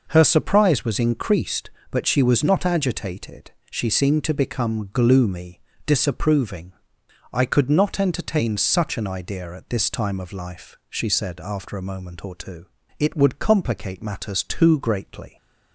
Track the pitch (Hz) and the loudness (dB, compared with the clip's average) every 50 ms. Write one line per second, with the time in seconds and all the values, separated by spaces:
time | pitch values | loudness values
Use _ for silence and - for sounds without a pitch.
0 | _ - - 160 156 - - 156 - - - 208 214 190 147 - - 120 104 - | _ 2 4 4 6 6 4 2 2 4 2 4 4 4 2 2 0 -2 -2 0
1 | 117 117 117 - - - 214 170 113 - - - _ - - _ _ - - 131 | 0 0 -2 -2 0 0 0 0 2 -2 -4 -6 _ -10 -20 _ _ -8 -8 -4
2 | - - - 147 127 123 123 - - 175 196 - - 180 175 165 - 131 - - | -4 0 2 2 4 4 4 4 4 2 0 2 0 0 0 0 -2 -2 -4 -4
3 | - 98 90 98 - - - 69 _ - _ _ _ _ - - - 110 - - | -6 -8 -8 -8 -12 -16 -16 -18 _ -20 _ _ _ _ -8 -4 -2 0 2 2
4 | 139 139 151 151 - - 147 139 135 - - - 123 113 113 107 104 98 _ 123 | 2 2 2 0 0 -2 0 0 0 -2 0 -2 -2 -2 -2 -4 -6 -4 _ 2
5 | 120 120 131 135 123 101 92 87 90 90 87 _ _ _ _ _ - - 151 - | 6 6 6 6 6 2 0 -6 -10 -12 -16 _ _ _ _ _ 0 2 4 4
6 | - 147 131 _ - 156 156 147 123 - 92 82 82 90 _ _ _ _ _ _ | 4 2 0 _ 0 2 2 2 0 -4 -8 -12 -12 -16 _ _ _ _ _ _
7 | _ _ _ _ _ - - 123 135 - - 151 131 123 147 170 202 196 - - | _ _ _ _ _ -8 -2 -2 -2 2 2 0 2 4 4 4 2 2 0 -2
8 | 196 185 165 - - - - 156 117 117 107 101 - - - 175 165 - - 127 | 0 0 -2 -2 -6 -2 -2 0 0 0 0 0 2 2 2 2 0 -2 -2 -4
9 | 107 98 95 95 87 - 101 92 90 85 87 92 - _ 120 113 - - - - | -4 -4 -4 -6 -6 -6 -6 -6 -6 -8 -10 -14 -6 _ 0 2 2 2 2 0
10 | 110 101 98 95 90 85 101 95 90 90 87 - - - - _ _ _ - - | -2 -2 -2 -4 -6 -8 -8 -8 -8 -8 -10 -12 -16 -20 -20 _ _ _ -8 -6
11 | - 107 - - 110 92 87 - 80 98 104 95 - - - 98 92 98 95 95 | -4 -2 -2 -2 -2 -6 -8 -10 -8 -8 -8 -8 -8 -8 -8 -8 -6 -6 -8 -8
12 | 92 90 87 - - 98 90 _ - 104 90 82 87 _ _ _ _ _ _ _ | -10 -10 -12 -10 -10 -12 -12 _ -12 -12 -12 -14 -16 _ _ _ _ _ _ _
13 | 147 151 - 156 139 139 - _ - - 220 196 - - 107 - - 101 95 - | -4 -2 2 2 2 2 2 _ 2 2 2 2 2 -2 -4 -4 -4 -10 -10 -8
14 | - 107 101 - - - 98 - - _ - - 165 165 160 143 - 117 107 95 | -8 -8 -8 -6 -8 -4 -4 -4 -4 _ 2 4 4 4 4 2 0 -2 -2 -2
15 | - _ - - 82 - _ _ _ _ _ _ _ _ | -4 _ -16 -16 -16 -16 _ _ _ _ _ _ _ _